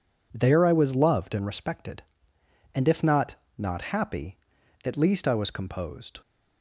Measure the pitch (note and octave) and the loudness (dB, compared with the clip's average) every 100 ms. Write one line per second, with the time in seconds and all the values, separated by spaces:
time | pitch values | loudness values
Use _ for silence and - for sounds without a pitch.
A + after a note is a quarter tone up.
0 | _ _ _ A2+ B2+ D#3 F3 E3 C#3 C3 | _ _ _ 0 4 6 6 4 2 2
1 | D#3 A#2+ F#2+ G#2+ G2+ - - - - - | 2 2 -2 -4 -4 -6 -8 -10 -12 -16
2 | _ _ _ _ _ _ _ - C3 D#3+ | _ _ _ _ _ _ _ 0 0 2
3 | D#3 D3 - - _ - G2+ F2 - G3+ | 2 2 0 -8 _ -8 -6 -4 -4 -4
4 | A3 F2 F2+ - _ _ _ _ B2+ C#3+ | -4 -6 -8 -14 _ _ _ _ -6 0
5 | E3 G3 C#3+ A2+ G2 - F#2 - E2 D2 | 2 2 0 0 -2 -6 -8 -8 -8 -10
6 | - - _ _ _ _ | -16 -20 _ _ _ _